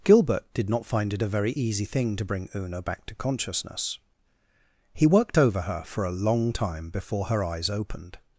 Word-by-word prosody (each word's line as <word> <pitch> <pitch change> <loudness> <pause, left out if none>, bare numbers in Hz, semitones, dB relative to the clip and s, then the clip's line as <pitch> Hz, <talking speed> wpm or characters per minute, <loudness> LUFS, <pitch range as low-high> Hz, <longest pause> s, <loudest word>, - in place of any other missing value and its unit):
Gilbert 210 +2 +6
did 95 - -2
not 115 0 0
find 105 -2 -1
it 105 - -4
a 115 - +1
very 105 +2 0
easy 115 -7 0
thing 120 -3 -1
to 110 - -4
bring 95 -1 -5
Una 90 -2 -6
back - - -7
to 110 - -11
consciousness. 130 +2 0 1.0
He 155 - +5
worked 200 +2 +5
over 115 -11 +5
her - - -5
for - - -4
a 90 - -4
long 115 +5 +1
time 85 -8 -4
before 100 +2 -4
her 110 -2 0
eyes 85 +2 -1
opened. 95 -3 -8
105 Hz, 195 wpm, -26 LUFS, 95-120 Hz, 1.0 s, Gilbert